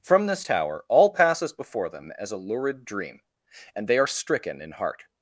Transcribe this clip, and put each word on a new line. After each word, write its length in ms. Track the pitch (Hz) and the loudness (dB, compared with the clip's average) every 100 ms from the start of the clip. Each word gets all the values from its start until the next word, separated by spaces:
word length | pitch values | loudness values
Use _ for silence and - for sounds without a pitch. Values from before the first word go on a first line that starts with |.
From 240 | - 185 | 4 4
this 180 | 208 185 | 4 -4
tower 440 | - 92 78 76 - | -2 -2 -2 -6 2
all 260 | 127 202 | 6 6
passes 380 | - 165 - 156 | 6 2 2 -4
before 380 | - 131 117 85 | -8 -8 -4 -6
them 220 | 76 76 - | -8 -14 -12
as 140 | 101 | -10
a 60 | 101 | -10
lurid 480 | 95 120 139 135 123 | -6 -4 -4 -6 -8
dream 340 | 101 78 - _ _ _ - - - | -8 -8 -12 _ _ _ -20 -12 -8
and 100 | 107 | 2
they 120 | 123 | 2
are 100 | 135 | 2
stricken 560 | - - 143 85 69 | -2 -2 -2 -2 -10
in 100 | 78 | -14
heart. 320 | - 90 - - _ | -6 -6 -6 -18 _